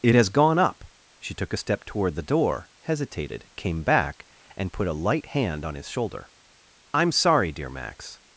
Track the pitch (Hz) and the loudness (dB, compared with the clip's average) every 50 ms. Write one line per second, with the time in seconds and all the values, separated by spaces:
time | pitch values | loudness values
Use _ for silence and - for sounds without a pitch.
0 | - 120 117 120 113 95 104 135 147 156 160 170 185 135 - _ - - _ _ | 6 8 8 8 6 6 4 4 4 6 6 4 2 2 0 _ -20 -20 _ _
1 | _ _ _ _ - - - - 95 - - - - - 104 - - - - 107 | _ _ _ _ -12 -12 -6 -6 -4 -4 -4 -6 -2 -2 -2 -2 -4 -8 -4 0
2 | 98 90 76 73 76 - 135 165 147 92 69 60 - - _ _ - - 160 147 | 0 0 0 -4 -2 0 2 2 2 2 0 -2 -6 -14 _ _ -4 -4 -2 -2
3 | 143 - - 85 76 67 - 57 - - _ - - 98 82 82 76 123 - 120 | -4 -6 -6 -8 -6 -6 -8 -10 -12 -14 _ -6 -4 -2 -2 -2 0 2 2 2
4 | - 71 - _ - _ _ _ _ _ - - 95 90 - - 101 90 78 78 | 2 -2 -6 _ -20 _ _ _ _ _ -8 -6 -6 -6 -4 -4 -2 -2 -2 -2
5 | 82 101 139 165 - - - 143 123 90 76 76 71 80 73 71 71 - - 127 | 0 0 -2 -2 -4 -4 -2 -2 -2 -2 -2 -4 -6 -8 -8 -8 -12 -8 -6 -6
6 | 117 98 - - - - _ _ _ _ _ _ _ _ _ _ _ _ - 147 | -6 -4 -6 -12 -16 -16 _ _ _ _ _ _ _ _ _ _ _ _ 0 0
7 | 170 175 - - - 180 160 135 98 82 71 - 71 64 65 65 62 53 - - | 0 2 2 2 4 4 4 4 2 0 -2 -6 -8 -8 -8 -10 -10 -12 -12 -14
8 | - - - _ _ _ _ | -18 -18 -18 _ _ _ _